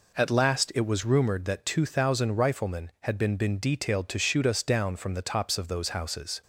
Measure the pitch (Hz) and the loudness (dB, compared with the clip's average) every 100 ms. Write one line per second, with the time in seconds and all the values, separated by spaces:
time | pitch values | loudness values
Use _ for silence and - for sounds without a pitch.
0 | _ - 117 120 135 131 - 123 110 104 | _ -2 2 4 4 2 0 0 0 0
1 | 107 135 123 95 92 98 - - 151 - | 4 4 4 0 -2 -4 -2 0 0 0
2 | 131 123 117 104 131 135 101 87 85 _ | 0 2 0 2 0 0 -4 -4 -8 _
3 | - 104 107 101 107 101 131 143 - 98 | -4 0 0 2 0 0 0 0 0 -2
4 | 92 104 - 147 131 110 - 117 98 90 | -2 -2 0 2 2 0 0 0 0 -2
5 | 98 90 - 110 101 - 85 87 85 90 | -4 -4 -2 -2 -2 -4 -2 -4 -4 -4
6 | 82 - 78 - | -6 -8 -8 -10